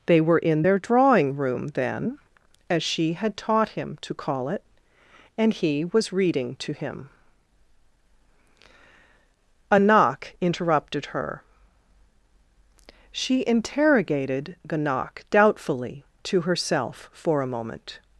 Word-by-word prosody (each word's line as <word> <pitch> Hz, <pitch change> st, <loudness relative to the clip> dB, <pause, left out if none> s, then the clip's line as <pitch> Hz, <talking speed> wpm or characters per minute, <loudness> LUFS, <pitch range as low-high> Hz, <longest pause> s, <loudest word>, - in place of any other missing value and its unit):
They 170 Hz, -2 st, +6 dB
were 165 Hz, 0 st, +4 dB
in 155 Hz, -1 st, +1 dB
their 195 Hz, +4 st, +4 dB
drawing 240 Hz, -, +4 dB
room, 130 Hz, -1 st, -3 dB
then, 145 Hz, -, -4 dB, 0.5 s
as 170 Hz, -3 st, +1 dB
she 165 Hz, -1 st, 0 dB
had 215 Hz, +4 st, -4 dB
taught 220 Hz, -1 st, +1 dB
him -, -, -9 dB
to -, -, -8 dB
call -, -, -5 dB
it, -, -, -5 dB, 0.7 s
and 220 Hz, 0 st, +3 dB
he 165 Hz, -7 st, -1 dB
was 215 Hz, +2 st, 0 dB
reading 150 Hz, -9 st, 0 dB
to 150 Hz, -, -6 dB
him. 145 Hz, -, -10 dB, 2.6 s
A 205 Hz, -, +8 dB
knock 210 Hz, +2 st, +4 dB
interrupted 160 Hz, -4 st, -1 dB
her. -, -, -7 dB, 1.7 s
She 265 Hz, -, 0 dB
interrogated 185 Hz, -, +1 dB
the 165 Hz, -1 st, -5 dB
knock 145 Hz, -4 st, -3 dB
doubtfully 155 Hz, -, +2 dB, 0.2 s
to 190 Hz, -3 st, 0 dB
herself 175 Hz, -1 st, -2 dB
for 150 Hz, -4 st, -1 dB
a 130 Hz, -, -4 dB
moment. 115 Hz, -2 st, -9 dB
170 Hz, 115 wpm, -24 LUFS, 145-215 Hz, 2.6 s, A